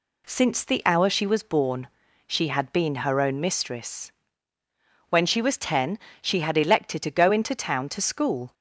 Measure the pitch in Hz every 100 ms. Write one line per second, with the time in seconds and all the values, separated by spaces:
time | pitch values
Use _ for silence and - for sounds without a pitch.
0 | _ _ - - 254 - - 262 - 170
1 | 196 - 196 214 - 156 131 127 127 _
2 | _ _ _ - 160 143 135 180 160 135
3 | 139 135 139 135 175 - - 120 - -
4 | - _ _ _ _ _ _ _ _ _
5 | _ 165 170 233 240 - - 147 131 208
6 | - - - 185 156 156 151 - - 160
7 | 151 151 180 214 220 262 - 135 143 -
8 | - - 294 135 123 _